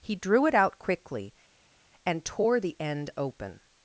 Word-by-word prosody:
He 215 - -4
drew 210 +9 +3
it 315 - +3
out 195 -1 +5
quickly, 165 - -5 0.7
and 165 -3 -1
tore 230 +3 +2
the 180 -6 -5
end 145 -1 -5
open. 120 -9 -7
180 Hz, 155 wpm, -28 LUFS, 145-210 Hz, 0.7 s, out